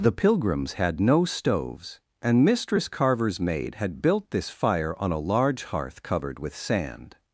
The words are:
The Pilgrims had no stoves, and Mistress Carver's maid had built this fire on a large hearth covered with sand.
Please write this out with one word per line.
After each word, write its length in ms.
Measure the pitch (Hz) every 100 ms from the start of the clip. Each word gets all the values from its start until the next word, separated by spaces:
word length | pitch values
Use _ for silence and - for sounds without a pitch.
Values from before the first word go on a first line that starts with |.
The 220 | 110 -
Pilgrims 500 | 202 220 107 73 67 -
had 180 | 90 78
no 280 | 104 156 175
stoves, 720 | - 143 95 64 62 - - _ _
and 240 | 117 120 156
Mistress 420 | 240 - 190 -
Carver's 500 | - 135 120 113 90
maid 360 | 87 78 64
had 260 | - 101 71
built 300 | 156 208 202
this 180 | 101 -
fire 480 | - 120 87 78 82
on 160 | 98
a 60 | 80
large 460 | 78 110 131 135
hearth 380 | - 82 65 -
covered 380 | - 87 69 62
with 160 | 73 -
sand. 640 | - 107 71 58 62 - _